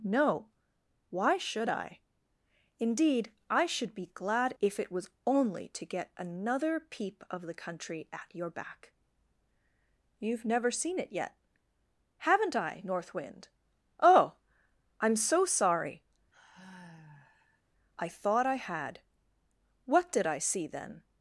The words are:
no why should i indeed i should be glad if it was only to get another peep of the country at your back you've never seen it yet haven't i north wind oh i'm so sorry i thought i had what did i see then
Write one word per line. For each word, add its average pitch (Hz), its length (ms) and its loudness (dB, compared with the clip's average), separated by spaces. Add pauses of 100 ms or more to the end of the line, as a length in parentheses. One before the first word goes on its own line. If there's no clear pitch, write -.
no 214 460 2 (640)
why 240 260 2
should 226 320 -4
i - 320 -4 (800)
indeed 233 520 2 (200)
i 294 160 4
should 247 260 -4
be 180 140 -10
glad 233 540 -2
if 202 180 2
it - 140 -6
was 180 180 -6 (160)
only 240 440 2
to - 140 -12
get - 320 -8
another 240 640 -2
peep - 500 -10
of 180 140 -8
the 165 120 -10
country 165 580 -10
at - 200 -14
your 170 160 -6
back - 440 -12 (1300)
you've 226 240 -4
never 240 260 2
seen 320 300 -2
it - 100 -6
yet - 260 -6 (800)
haven't 381 360 2
i 175 300 -2
north 185 280 -4
wind - 360 -10 (500)
oh 311 380 8 (640)
i'm 220 160 4
so 330 280 4
sorry 170 600 0 (1900)
i 170 80 -2
thought 214 400 0
i 262 80 0
had 160 460 -8 (840)
what 339 300 2
did 196 140 0
i 151 120 -2
see - 260 -2
then - 380 -12 (180)